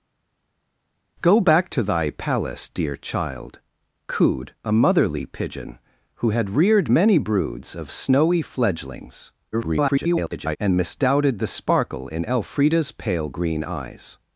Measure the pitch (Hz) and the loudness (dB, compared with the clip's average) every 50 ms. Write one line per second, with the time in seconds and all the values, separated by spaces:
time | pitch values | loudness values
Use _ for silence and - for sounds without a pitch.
0 | _ _ _ _ _ _ _ _ _ _ _ _ _ _ _ _ _ _ _ _ | _ _ _ _ _ _ _ _ _ _ _ _ _ _ _ _ _ _ _ _
1 | _ _ _ _ - 170 196 226 180 170 156 170 180 - - 135 104 95 92 82 | _ _ _ _ 4 4 4 6 6 6 4 4 2 0 -2 -2 0 2 0 0
2 | 80 76 - - - 151 135 117 82 65 60 - - - _ - 82 73 71 - | 0 -2 -4 -4 -4 -2 -2 -2 -2 -4 -6 -8 -12 -8 _ -2 -2 -2 -2 -6
3 | - - - 101 82 73 65 60 57 60 - - _ _ _ _ _ _ _ _ | -8 -4 -4 -2 -2 -2 -6 -8 -12 -14 -16 -20 _ _ _ _ _ _ _ _
4 | _ - - - 185 120 80 65 65 - _ _ - 107 104 110 127 165 190 175 | _ -10 0 2 2 2 2 0 -6 -10 _ _ -4 0 2 4 4 4 4 4
5 | 120 90 76 71 69 - - - 101 76 - 71 58 55 58 - _ _ _ _ | 2 2 0 -4 -6 -6 -6 -6 -6 -6 -6 -10 -10 -12 -14 -16 _ _ _ _
6 | _ _ _ _ - 113 104 120 110 98 98 131 175 208 220 208 160 113 117 151 | _ _ _ _ -2 0 0 0 -2 0 2 2 4 4 4 2 2 2 2 4
7 | 190 226 208 151 95 101 107 98 80 64 58 62 - - - 87 80 76 - - | 4 4 4 2 2 2 0 0 0 0 -4 -8 -10 -10 -10 -10 -10 -8 -10 -6
8 | - - 131 139 156 170 180 175 147 - - 131 120 104 85 80 - 67 64 52 | 0 2 4 4 4 4 2 0 -2 -4 -2 0 0 0 0 -2 -6 -10 -10 -12
9 | 50 - - - - - _ _ _ _ - 117 - 78 80 78 147 139 139 135 | -14 -16 -18 -20 -20 -20 _ _ _ _ -4 -4 -2 0 0 0 2 2 0 0
10 | 143 170 175 160 87 80 87 78 - 80 76 _ 104 98 92 90 87 - - _ | 2 0 0 0 -2 -4 -6 -6 -4 -4 -4 _ 0 2 2 2 0 -2 -2 _
11 | 131 127 139 147 143 143 120 95 110 101 - - _ - 175 151 123 _ - 64 | 0 2 2 2 2 0 0 -2 -4 -4 -4 -6 _ 0 0 0 0 _ -6 -10
12 | 65 65 78 82 85 - 127 120 98 - - - 143 151 160 165 147 - - - | -8 -6 -4 -4 -2 0 -2 -2 -2 -2 0 2 2 2 2 0 -2 -4 -10 -6
13 | - 110 92 82 78 73 65 80 87 82 80 78 78 82 90 76 65 57 55 - | -4 -2 -2 0 -2 -4 -4 -2 -2 0 0 -2 -4 -4 -6 -6 -8 -10 -14 -16
14 | - - - _ _ _ _ | -18 -20 -20 _ _ _ _